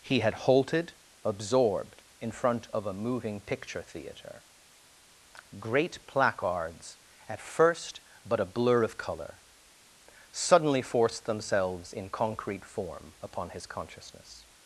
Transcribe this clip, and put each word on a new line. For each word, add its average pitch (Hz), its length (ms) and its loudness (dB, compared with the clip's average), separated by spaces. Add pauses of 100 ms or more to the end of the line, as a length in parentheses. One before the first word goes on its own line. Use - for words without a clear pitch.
He 127 200 2
had 107 120 2
halted, 139 600 2 (300)
absorbed, 107 760 0 (180)
in 117 120 -6
front 120 420 0
of 104 140 -2
a 98 60 -4
moving 107 480 -4
picture - 420 -8
theatre. - 600 -14 (1120)
Great 123 480 0
placards, 90 920 0 (320)
at 107 120 -10
first - 600 2 (240)
but 104 160 0
a 95 60 2
blur 120 360 4
of - 140 0
colour, - 440 -8 (920)
suddenly 151 500 6
forced - 440 2
themselves 95 680 -2
in 95 180 -8
concrete 110 540 -4
form 82 580 -10
upon 90 280 -8
his 90 160 -12
consciousness. - 800 -14 (200)